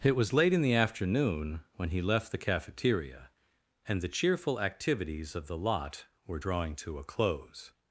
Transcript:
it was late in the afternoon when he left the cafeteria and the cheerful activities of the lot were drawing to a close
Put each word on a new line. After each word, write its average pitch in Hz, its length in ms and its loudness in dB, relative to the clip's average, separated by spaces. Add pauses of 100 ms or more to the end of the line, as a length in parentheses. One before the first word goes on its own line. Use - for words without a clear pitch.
it 139 120 6
was 117 180 2
late 165 180 6
in 175 120 4
the 127 100 4
afternoon 95 840 2 (160)
when 90 140 -4
he 90 120 0
left 107 300 0
the - 60 -4
cafeteria 82 920 -2 (540)
and 98 160 0
the 87 60 -4
cheerful 160 540 0
activities 90 760 -4
of 80 120 -6
the 85 100 -6
lot 87 480 -4 (200)
were 82 140 -6
drawing 82 400 -2
to 76 220 -10
a 69 40 -12
close - 720 -2 (180)